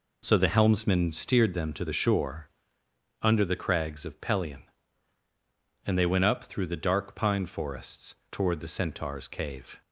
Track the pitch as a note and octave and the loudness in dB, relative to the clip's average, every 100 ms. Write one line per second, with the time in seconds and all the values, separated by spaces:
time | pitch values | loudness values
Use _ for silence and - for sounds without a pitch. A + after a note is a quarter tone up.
0 | _ _ - G#2 F2 A2 A2 G#2 - F#2 | _ _ 2 4 6 6 6 4 2 2
1 | E2+ - - B2 A2 F2 D#2 D2+ E2 D2 | 2 -2 0 2 2 0 -4 -4 -4 0
2 | - G2 C#2+ D#2 - _ _ _ _ _ | 2 2 0 -6 -14 _ _ _ _ _
3 | _ _ A2 A2 F#2 F2+ - E2+ D#2+ D2+ | _ _ 2 4 2 0 0 0 0 -6
4 | D#2+ - - G#2 E2 C#2 - _ _ _ | -10 -8 -2 -2 -2 -8 -16 _ _ _
5 | _ _ _ _ _ _ _ _ - F#2 | _ _ _ _ _ _ _ _ -2 2
6 | F2 F#2 F#2+ B2 - - F2 E2+ F2+ F#2+ | 2 4 2 0 -6 -6 -4 -2 0 0
7 | G2+ - G#2+ G2+ F2+ - D2 C2+ - - | -2 -2 0 0 -2 -4 -6 -6 -10 -10
8 | - - _ - F#2+ E2 D#2+ - F2 - | -12 -14 _ -2 0 0 -2 -2 -2 -2
9 | D2+ C#2+ - - D#2 C2+ - - _ | -6 -6 -8 -6 -6 -6 -12 -20 _